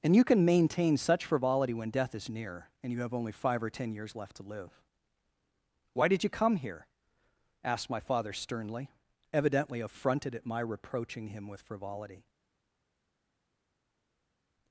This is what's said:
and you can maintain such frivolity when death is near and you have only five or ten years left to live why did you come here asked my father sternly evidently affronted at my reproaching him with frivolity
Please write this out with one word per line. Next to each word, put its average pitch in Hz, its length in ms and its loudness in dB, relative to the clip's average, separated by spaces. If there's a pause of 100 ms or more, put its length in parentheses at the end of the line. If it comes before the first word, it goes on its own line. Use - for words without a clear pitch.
and 165 120 6
you 240 80 10
can 175 220 6
maintain 170 520 4
such - 280 2
frivolity 131 480 0
when 113 180 -4
death 131 240 -2
is 107 140 -8
near 110 400 -10 (120)
and 123 100 -6
you 120 100 -2
have 120 120 -4
only 117 180 -4
five 120 300 0
or 113 80 -2
ten 117 220 -6
years 107 240 -10
left 104 220 -12
to 101 60 -14
live 98 380 -12 (1120)
why 127 140 4
did 180 160 2
you 214 60 0
come 226 260 2
here 104 320 -8 (760)
asked 120 240 -2
my 117 120 -4
father 110 340 -2
sternly 117 560 -8 (420)
evidently 139 480 2
affronted 131 540 -2
at 113 100 -10
my 117 160 -2
reproaching 117 680 -6
him 104 200 -10
with 101 140 -14
frivolity 101 640 -10 (2500)